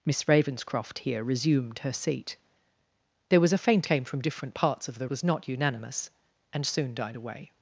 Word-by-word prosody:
Miss 145 -4 +1
Ravenscroft 150 -5 +2
here 120 -5 -3
resumed 130 -1 +1
her 135 -2 -4
seat. - - -3 0.9
There 180 - +9
was 175 +2 +5
a - - +5
faint 200 -5 +4
came 150 -4 +2
from 135 +2 -6
different 140 -2 -4
parts 160 -5 0
of 125 -4 -11
the 130 - -5
was 140 +1 -5
not 170 -3 0
unanimous, 130 -4 -2 0.4
and 145 -1 -3
soon 140 -4 -1
died 110 +2 -6
away. 120 -2 -11
140 Hz, 180 wpm, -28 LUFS, 125-155 Hz, 0.9 s, There